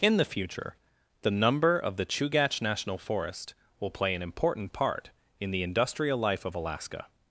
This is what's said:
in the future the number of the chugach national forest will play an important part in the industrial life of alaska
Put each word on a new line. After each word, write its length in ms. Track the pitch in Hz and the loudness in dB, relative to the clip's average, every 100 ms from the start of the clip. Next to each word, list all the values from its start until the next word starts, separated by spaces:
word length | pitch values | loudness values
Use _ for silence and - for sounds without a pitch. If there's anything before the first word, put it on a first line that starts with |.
in 160 | 202 220 | 6 4
the 80 | |
future 520 | - - 92 - - - _ _ _ _ | 2 0 -4 -6 -8 -12 _ _ _ _
the 80 | 107 | 0
number 480 | 101 110 143 160 175 | 4 4 6 2 2
of 180 | 101 | -2
the 120 | 95 92 | -4 -4
chugach 520 | - 143 151 143 - | -2 0 2 2 0
national 380 | 110 104 - 92 | -2 -2 -4 -6
forest 560 | - 104 82 - - - _ _ | -4 -2 -2 -8 -14 -18 _ _
will 120 | 101 | -8
play 240 | - 95 | 0 0
an 80 | 90 | 0
important 500 | 87 - 165 - 98 | -4 0 0 0 -8
part 380 | - 135 - - _ _ _ | -2 -2 -2 -10 _ _ _
in 120 | 101 | -2
the 100 | 95 | -2
industrial 560 | 90 95 123 - 151 127 | 0 2 2 0 -2 2
life 260 | 110 98 | 0 0
of 120 | - | -4
alaska 500 | 87 82 76 - - - _ _ | -4 -6 -6 -8 -12 -12 _ _